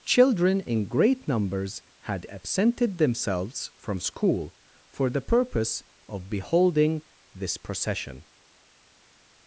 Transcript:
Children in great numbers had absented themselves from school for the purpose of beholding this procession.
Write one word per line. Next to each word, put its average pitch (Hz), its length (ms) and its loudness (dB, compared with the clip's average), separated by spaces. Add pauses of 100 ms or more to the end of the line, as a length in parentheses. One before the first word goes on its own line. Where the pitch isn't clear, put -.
Children 190 580 4
in 110 260 0
great 196 400 2
numbers 98 560 -2 (180)
had 95 280 -6
absented 208 680 0
themselves 117 800 -2
from 95 220 -4
school 95 560 -2 (340)
for 131 200 -2
the 131 120 -2
purpose 233 640 0 (260)
of 95 200 -10
beholding 156 760 2 (300)
this 92 240 -6
procession. 92 680 -6 (1200)